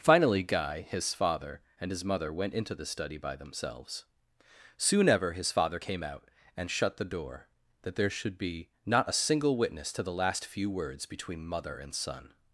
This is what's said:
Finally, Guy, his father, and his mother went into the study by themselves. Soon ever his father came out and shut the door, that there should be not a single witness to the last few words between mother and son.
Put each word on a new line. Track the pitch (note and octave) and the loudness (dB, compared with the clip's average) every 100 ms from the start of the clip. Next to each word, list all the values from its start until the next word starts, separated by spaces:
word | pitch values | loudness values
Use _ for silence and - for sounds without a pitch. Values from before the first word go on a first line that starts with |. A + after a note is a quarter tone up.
Finally, | - E3+ D3 G2 | 10 8 8 4
Guy, | F2+ F2+ D2 D2+ | 2 0 0 -6
his | - F#2+ - | -4 -4 -4
father, | - F2+ D#2 C#2+ D2 _ _ | 2 2 2 -4 -12 _ _
and | F2+ | -6
his | F#2 | -4
mother | F#2+ F#2+ D#2 | -2 -2 -2
went | D#2+ G2 | -2 -2
into | A2+ G#2+ | -2 -4
the | D#2 D2+ | -6 -6
study | - D2+ D2+ | -6 -6 -6
by | C#2 | -8
themselves. | C#2 C#2+ - C2+ A#1+ - - _ _ _ _ _ - - | -8 -10 -6 -6 -8 -12 -14 _ _ _ _ _ -20 -20
Soon | - - G3+ F#3 | 0 4 6 6
ever | G#2 F2+ | 6 2
his | F2 - | -2 0
father | - E2 E2+ | 2 2 0
came | - F#2 | -6 -4
out | D2+ C#2 _ _ - | -6 -10 _ _ -16
and | - F2+ | -8 -6
shut | - G2+ | 0 0
the | - | 0
door, | F#2+ F2+ C#2 B1+ - _ _ _ | -6 -6 -6 -12 -18 _ _ _
that | F#2 F2+ | -8 0
there | G2+ | 0
should | - A2 F2+ | 0 -6 -4
be | F#2 E2 E2+ _ | -6 -6 -12 _
not | - A#2+ - | 2 2 2
a | |
single | - - D#3 D3 B2 | 0 2 2 4 2
witness | A2+ D#2+ D#2+ | 0 -2 -8
to | - | -6
the | F#2 | -4
last | F2+ F#2 F#2+ | 0 0 0
few | - G2+ G2+ | -8 -4 -2
words | F#2+ D2+ C#2 - | -2 -4 -6 -10
between | F#2 - E2 E2 | -10 -8 -8 -4
mother | E2+ D#2 C#2+ | -6 -6 -10
and | C#2+ | -8
son. | - - - - _ _ | -6 -6 -8 -14 _ _